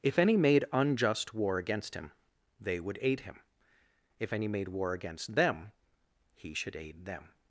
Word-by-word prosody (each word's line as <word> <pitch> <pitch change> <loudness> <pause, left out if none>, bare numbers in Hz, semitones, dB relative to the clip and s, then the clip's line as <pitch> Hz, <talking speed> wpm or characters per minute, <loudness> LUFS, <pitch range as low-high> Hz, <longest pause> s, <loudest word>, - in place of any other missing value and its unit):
If 135 +3 +1
any 210 +6 +7
made 145 -5 +6
unjust 125 -5 +2
war 100 -4 0
against 105 +3 -4
him, 75 -4 -10 0.5
they 90 - -3
would 100 +3 -7
aid 130 0 +1
him; - - -15 0.8
if - - -5
any 110 0 -1
made 100 -2 -3
war 95 -1 -3
against 85 -3 -8
them, 90 +7 +2 0.6
he 80 - -14
should - - -4
aid 80 +3 -13
them. 95 -6 -11
105 Hz, 170 wpm, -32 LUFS, 90-130 Hz, 0.8 s, any